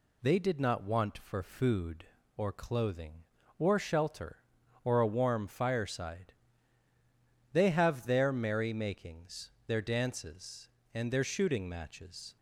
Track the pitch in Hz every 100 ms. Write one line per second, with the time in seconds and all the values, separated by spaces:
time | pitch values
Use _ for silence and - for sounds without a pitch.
0 | _ _ 123 190 185 151 131 110 98 113
1 | 104 - - 98 - - 127 101 85 82
2 | - _ _ - 101 - - 120 113 85
3 | 80 80 - _ _ _ 160 202 - 156
4 | 151 - - - _ _ _ _ 123 120
5 | 113 113 127 117 101 - 123 127 98 -
6 | 85 85 92 _ _ _ _ _ _ _
7 | _ _ _ _ _ 160 196 165 170 135
8 | 113 127 135 127 113 107 113 110 104 95
9 | 87 80 85 - - _ - 113 104 117
10 | 127 - - 92 - - - _ _ 113
11 | 120 131 131 - 196 120 90 87 78 -
12 | 87 - - _